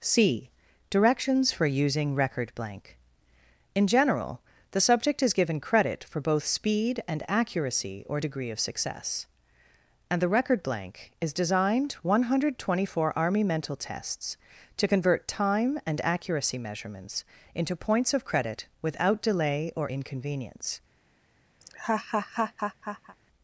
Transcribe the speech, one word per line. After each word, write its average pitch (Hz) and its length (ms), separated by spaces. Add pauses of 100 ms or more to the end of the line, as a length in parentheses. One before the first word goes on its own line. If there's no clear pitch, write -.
C, 170 460 (400)
DIRECTIONS 254 600
FOR 160 160
USING 143 480
RECORD 131 400
BLANK 104 420 (760)
In 202 100
general, 185 560 (300)
the 196 100
subject 240 400
is 247 100
given 160 280
credit 170 460
for - 140
both 151 240
speed 220 640
and 156 200
accuracy 147 800
or 147 120
degree 135 320
of 107 100
success; - 680 (840)
and 170 120
the 180 80
record 233 320
blank 101 580
is 160 140
designed 190 680
one 226 300
hundred 269 260
twenty 190 320
four 156 240
ARMY 185 300
MENTAL 160 320
TESTS - 600 (400)
to 202 100
convert 185 400
time 214 580
and 151 140
accuracy 165 580
measurements 107 680 (280)
into 170 220
points 226 380
of 269 100
credit 113 440 (120)
without 185 420
delay 160 540
or 156 140
inconvenience. 135 920 (2750)